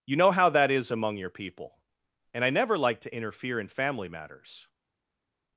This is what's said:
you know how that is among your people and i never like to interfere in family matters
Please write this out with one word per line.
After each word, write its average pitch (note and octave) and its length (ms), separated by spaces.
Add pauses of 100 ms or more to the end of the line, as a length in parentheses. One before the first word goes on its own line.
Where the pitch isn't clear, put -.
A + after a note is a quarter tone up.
you C3+ 100
know F3+ 160
how F3+ 180
that C#3+ 220
is C3 180
among A2 280
your F#2 120
people - 480 (560)
and A#2+ 100
i B2+ 60
never G#3+ 260
like B2 260
to A#2 140
interfere A#2 440
in G2 80
family C3 420
matters D#2 580 (880)